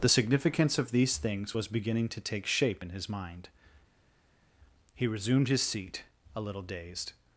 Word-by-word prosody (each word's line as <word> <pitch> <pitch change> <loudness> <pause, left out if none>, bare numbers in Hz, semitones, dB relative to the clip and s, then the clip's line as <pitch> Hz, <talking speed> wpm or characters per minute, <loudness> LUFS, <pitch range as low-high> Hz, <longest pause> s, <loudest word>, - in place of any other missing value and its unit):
The 125 - +6
significance 140 +5 +5
of 125 -4 -1
these 130 +1 +4
things 105 0 -4
was 110 -3 -2
beginning 115 +1 -1
to 110 - -8
take 100 -1 -5
shape 115 -10 +2
in 90 - -10
his 95 0 -7
mind. 90 -4 -9 1.5
He 125 - 0
resumed 120 +5 +2
his 135 -2 +3
seat, 100 -7 -2 0.3
a 110 - -4
little 100 -1 -7
dazed. 85 -2 -8
110 Hz, 165 wpm, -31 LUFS, 100-125 Hz, 1.5 s, The